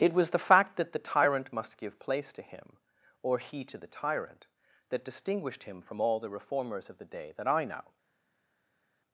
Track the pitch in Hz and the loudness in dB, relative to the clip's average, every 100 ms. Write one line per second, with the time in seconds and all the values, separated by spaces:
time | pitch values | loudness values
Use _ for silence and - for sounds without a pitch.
0 | 170 170 165 - - 190 196 - 170 147 | 4 4 2 0 8 8 8 -2 -2 -4
1 | - 151 143 139 131 113 107 - 104 - | 0 4 4 4 -2 -6 -6 -8 -8 -8
2 | - 139 139 - - - - _ _ _ | -4 -4 -4 -14 -14 -16 -18 _ _ _
3 | _ _ 131 123 - 147 127 104 - - | _ _ -2 -2 -2 -10 -10 -12 -14 -6
4 | 147 147 87 - - _ _ _ _ 123 | -2 -2 -4 -14 -20 _ _ _ _ -6
5 | 131 - - 202 143 - - 92 - 104 | -6 -8 -4 -2 -4 -8 -12 -12 -10 -2
6 | 113 113 110 101 - 139 123 101 - 95 | 0 0 -4 -8 -4 -4 -4 -6 -8 -16
7 | 87 90 76 80 110 156 127 - - _ | -12 -10 -10 -6 0 0 0 -8 -12 _
8 | _ _ _ _ _ _ _ _ _ _ | _ _ _ _ _ _ _ _ _ _
9 | _ | _